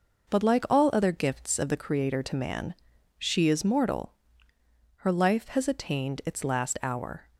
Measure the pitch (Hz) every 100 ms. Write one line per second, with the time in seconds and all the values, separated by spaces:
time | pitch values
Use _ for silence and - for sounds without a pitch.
0 | _ _ _ 202 214 240 - 277 294 214
1 | 196 165 143 - - - 143 147 - 143
2 | 135 135 131 139 127 - - - _ _
3 | _ _ - - 156 156 196 262 226 62
4 | - _ _ _ _ _ _ _ _ _
5 | 190 175 185 220 - 269 262 - - 143
6 | 135 135 - - 139 127 127 - 131 123
7 | - - _